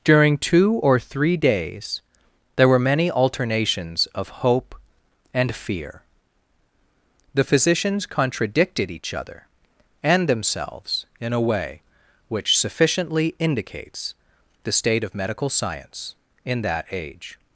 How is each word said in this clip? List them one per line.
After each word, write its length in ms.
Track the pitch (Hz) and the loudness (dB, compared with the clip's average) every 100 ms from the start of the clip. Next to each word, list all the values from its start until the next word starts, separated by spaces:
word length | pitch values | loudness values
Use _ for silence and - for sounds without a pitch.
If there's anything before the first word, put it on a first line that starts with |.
During 340 | - 151 147 147 | 6 6 6 2
two 360 | - 170 202 | 2 4 4
or 260 | 226 143 127 | 4 4 2
three 380 | - 139 151 175 | 0 -2 0 2
days 640 | 147 101 82 101 - - _ _ _ _ _ | 2 2 -4 -8 -12 -12 _ _ _ _ _
there 120 | - 131 | 4 6
were 120 | 127 | 6
many 320 | 127 147 175 | 4 2 0
alternations 960 | 127 127 - 120 113 107 - 82 85 - | 2 0 0 -2 0 0 -2 -6 -4 -4
of 140 | - 95 | -4 -8
hope 460 | - 123 127 - - _ _ _ _ _ | 0 2 2 -2 -20 _ _ _ _ _
and 220 | 127 127 | -2 -2
fear. 460 | 110 - 92 73 - _ _ _ _ _ _ _ _ _ _ _ _ _ | -4 -6 -6 -6 -14 _ _ _ _ _ _ _ _ _ _ _ _ _
The 100 | 135 | -2
physicians 640 | 135 139 170 170 202 202 | 2 2 4 0 0 -4
contradicted 840 | - - 131 - 107 143 185 - 92 | -4 -2 -2 -2 -2 2 0 0 -6
each 220 | 85 - | -6 -8
other 300 | 80 65 71 _ _ _ _ _ _ | -8 -10 -16 _ _ _ _ _ _
and 240 | 147 185 170 | 0 2 2
themselves 800 | 117 - 90 73 - - - - _ | 0 -2 -4 -8 -10 -8 -8 -8 _
in 140 | 117 | -4
a 60 | 120 | 0
way 420 | 117 104 73 76 _ _ _ _ _ | 0 0 -4 -10 _ _ _ _ _
which 300 | 107 - - | -6 0 0
sufficiently 760 | 104 - 160 - 170 156 160 - | 0 2 2 2 -2 -2 -2 -2
indicates 760 | 165 127 - - - - - - _ _ _ _ | -2 -2 -4 -14 -14 -14 -14 -14 _ _ _ _
the 80 | - | -4
state 320 | - 117 113 | -2 0 0
of 120 | 101 | -2
medical 340 | 101 95 110 139 | -6 -6 -4 -4
science 640 | - 98 73 69 - - - _ _ | -2 -4 -8 -12 -14 -16 -16 _ _
in 160 | - 123 | -6 -4
that 240 | 101 80 - | -2 -4 -6
age. 460 | 92 76 82 - - _ | -8 -8 -14 -18 -20 _